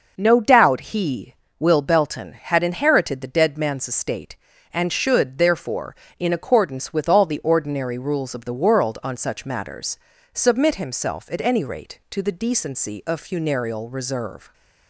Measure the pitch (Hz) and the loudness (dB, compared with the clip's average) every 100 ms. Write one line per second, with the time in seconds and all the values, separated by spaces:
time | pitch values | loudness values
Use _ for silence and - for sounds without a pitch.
0 | _ - 208 240 220 247 165 131 - 214 | _ 0 4 4 8 8 8 4 -4 -4
1 | 175 123 - _ _ _ 160 156 139 165 | -2 -4 -8 _ _ _ 4 4 4 2
2 | 147 - 90 - - 170 175 180 294 277 | 2 -4 -12 -14 0 0 0 2 4 4
3 | - 135 131 165 160 143 151 135 - - | 2 -6 -2 2 2 2 -4 -2 -6 -6
4 | - 107 78 - _ _ _ 170 175 - | -4 -6 -8 -20 _ _ _ -4 -2 0
5 | 269 240 135 135 175 170 - 101 69 - | 2 2 2 2 2 2 -2 -6 -6 -14
6 | - _ 175 170 - 240 170 131 - 156 | -20 _ -2 -2 4 4 4 -4 -4 -4
7 | 147 196 175 151 160 165 147 143 127 123 | 4 4 4 0 2 0 0 -4 -4 -4
8 | 135 143 131 123 123 123 185 220 113 107 | -2 -4 -4 -8 -8 0 2 4 2 -2
9 | 135 127 139 110 135 120 95 65 - - | -8 -4 -6 -6 -6 -6 -6 -10 -10 -12
10 | _ _ _ - 247 226 302 - 143 - | _ _ _ 0 0 2 0 0 -8 -6
11 | 123 78 - - 240 247 131 78 - - | -6 -6 -8 -4 0 0 -2 -8 -12 -20
12 | _ - 190 175 233 247 147 131 - 104 | _ -4 -4 -4 -4 -4 -4 -6 -8 -8
13 | - 165 - 175 156 135 117 110 117 131 | -6 -8 -6 -4 -2 -2 -2 -6 -6 -8
14 | 127 131 110 - - _ _ _ | -6 -4 -6 -10 -20 _ _ _